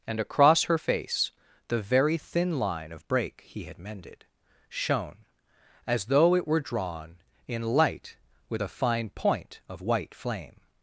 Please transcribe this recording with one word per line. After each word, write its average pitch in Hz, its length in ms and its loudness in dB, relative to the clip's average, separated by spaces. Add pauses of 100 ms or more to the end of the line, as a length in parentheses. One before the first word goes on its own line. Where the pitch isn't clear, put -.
And 110 120 -4
across 143 440 6
her 165 140 0
face - 580 -2 (360)
the 117 140 0
very 135 360 2
thin 175 400 -2
line 82 340 -4
of 80 160 -14
break 120 360 -2
he 101 200 -10
had 85 140 -12
mended 101 460 -12 (440)
shone 95 560 -4 (640)
as 120 200 0
though 151 280 6
it - 120 0
were 156 140 2
drawn 85 560 -4 (300)
in 117 160 -4
light 113 540 0 (320)
with 107 140 -2
a 98 80 -2
fine 117 400 -2
point - 600 -2
of 92 120 -10
white 101 340 -2
flame. 101 480 -8 (240)